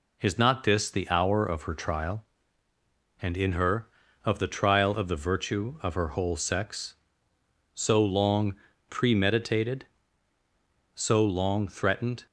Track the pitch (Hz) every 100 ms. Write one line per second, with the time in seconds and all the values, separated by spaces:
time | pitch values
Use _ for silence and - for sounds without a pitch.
0 | _ _ 104 92 120 127 - 104 - 101
1 | 90 87 92 104 101 80 - 80 - 78
2 | 80 110 - _ _ _ _ _ _ _
3 | _ _ 92 90 95 90 90 110 - _
4 | _ _ - 104 92 - 104 98 98 104
5 | 92 80 82 95 - 104 110 160 92 90
6 | 80 98 87 85 - 90 107 - - -
7 | _ _ _ _ _ _ _ - - 110
8 | 104 95 101 104 104 98 _ _ _ -
9 | 123 104 98 113 110 110 113 131 - _
10 | _ _ _ _ _ _ _ _ _ -
11 | - 110 107 90 95 101 98 - 98 95
12 | 120 120 -